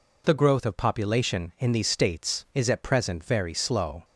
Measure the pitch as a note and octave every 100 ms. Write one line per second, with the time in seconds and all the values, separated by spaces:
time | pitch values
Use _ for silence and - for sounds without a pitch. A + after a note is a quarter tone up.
0 | _ _ - D3 C#3+ C3+ A2+ - A#2 G#2+
1 | G2+ A#2+ A#2+ F#2+ F2 _ B2 A#2 G2+ -
2 | A2 E2 - - - C#3 A#2 G#2+ - C3
3 | G2+ F2 - A#2 F2 D#2+ - A2+ E2 E2
4 | -